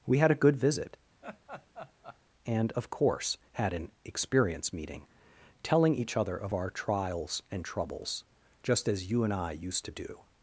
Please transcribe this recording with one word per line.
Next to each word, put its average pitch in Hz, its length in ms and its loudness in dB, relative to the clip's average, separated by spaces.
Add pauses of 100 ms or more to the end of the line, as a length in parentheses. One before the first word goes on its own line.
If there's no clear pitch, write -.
We 127 100 4
had 156 140 6
a 151 40 6
good 147 200 8
visit, - 420 0 (1500)
and, 113 280 0
of - 180 -6
course, - 460 0 (160)
had 101 200 0
an" 82 180 -8 (140)
experience - 720 0
meeting," - 320 -10 (560)
telling 160 320 4
each 117 220 -2
other 95 200 0
of 101 180 -4
our 92 160 -2
trials 92 800 -4
and 92 140 -6
troubles - 640 -6 (360)
just - 260 2
as 95 240 -2
you 120 120 2
and 104 100 2
I 87 180 -2
used 87 340 -6
to - 60 -8
do. - 320 -12 (200)